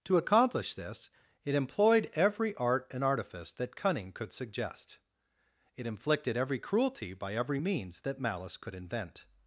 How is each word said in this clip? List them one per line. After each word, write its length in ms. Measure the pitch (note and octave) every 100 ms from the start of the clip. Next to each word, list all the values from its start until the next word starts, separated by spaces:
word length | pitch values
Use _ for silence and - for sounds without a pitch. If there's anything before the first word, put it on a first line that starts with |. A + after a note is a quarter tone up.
To 120 | - F3+
accomplish 560 | - G#3+ B3 C3 -
this 360 | - F2 A2+ - _ _ _
it 120 | C#3+
employed 560 | C#3+ C3+ - G#3+ A3+ -
every 400 | D#3 G3 G#3 A3
art 320 | - B2 B2+ -
and 120 | B2+
artifice 480 | C3+ C3+ - F2+ E2
that 240 | - B2 -
cunning 380 | G3 C#3+ F#2
could 180 | - A2
suggest 680 | - A#2+ A2+ G#2 - - - _ _ _ _ _ _ _ -
It 100 | A#2
inflicted 520 | G#2 D3 D3 - A#2
every 220 | C3 C3
cruelty 520 | - G#3 C4 C4+ F#2+
by 240 | F#2 G2 G#2+
every 240 | B2 C#3
means 440 | E3+ F3 F#2 -
that 180 | C#3 C#3
malice 380 | B2 F#2 F2+ -
could 180 | - F#2
invent. 500 | F2+ A#2 F2+ - - _